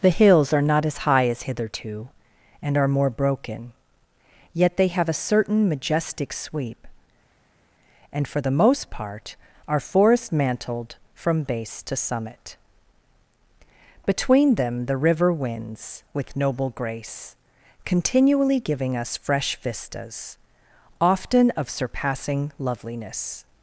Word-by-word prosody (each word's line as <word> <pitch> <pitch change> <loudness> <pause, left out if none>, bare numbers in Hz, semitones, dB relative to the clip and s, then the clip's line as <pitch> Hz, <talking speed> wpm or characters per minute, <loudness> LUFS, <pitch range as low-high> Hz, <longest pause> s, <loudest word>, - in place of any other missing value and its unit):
The 185 - +7
hills 180 -6 +7
are 145 -2 +4
not 150 0 +3
as 155 -2 -3
high 135 -4 +4
as 120 0 -3
hitherto, 110 -3 -7 0.6
and 145 0 -1
are 140 -1 +4
more 140 0 +2
broken. 120 -3 -3 0.8
Yet 175 +1 +2
they 190 0 +5
have 175 -2 -1
a 155 -3 -1
certain 210 +2 +2
majestic 155 -1 -2
sweep, 130 -7 -7 1.3
and 145 -2 -2
for 145 - -3
the 135 -2 -1
most 225 - +3
part 105 0 -10 0.3
are 150 -1 +1
forest 215 - +4
mantled 125 -5 -2 0.2
from 165 -2 -1
base 120 -5 -6
to 135 - -5
summit. 115 -3 -5 1.5
Between 260 +7 +5
them 120 - -2
the 135 +1 -1
river 165 +4 +3
winds 115 -7 -7
with 140 -2 -6
noble 135 -1 -1
grace, 115 -2 -8 0.5
continually 270 +8 +3
giving 135 - -2
us 120 0 -4
fresh 140 -1 -1
vistas, 120 -5 -8 0.6
often 195 +8 +4
of 150 -6 -5
surpassing 140 +3 -3
loveliness. 120 -3 -6
140 Hz, 120 wpm, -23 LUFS, 125-175 Hz, 1.5 s, The